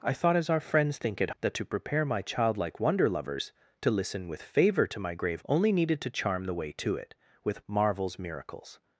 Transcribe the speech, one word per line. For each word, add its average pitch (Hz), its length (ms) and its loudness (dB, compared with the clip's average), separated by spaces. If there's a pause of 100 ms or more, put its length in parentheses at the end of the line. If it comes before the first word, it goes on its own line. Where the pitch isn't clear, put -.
I 135 100 2
thought 175 220 4
as 170 140 2
our 160 100 4
friends 147 380 2
think 107 240 -2
at 92 180 2
that 107 140 0
to - 100 -4
prepare 143 400 -2
my 120 180 -2
childlike 104 580 -2
wonder 156 280 4
lovers 71 440 -4 (280)
to 127 100 2
listen 95 380 -2
with 80 140 -8
favor 175 440 4
to - 140 -8
my 87 140 -4
grave 85 320 -2
only 190 260 2
needed 165 300 2
to 123 80 -4
charm 95 340 -2
the 92 100 -4
way 78 180 -4
to 98 240 -2
it - 180 -10 (300)
with - 220 -4
marvels, 104 520 0
miracles. - 600 -10 (220)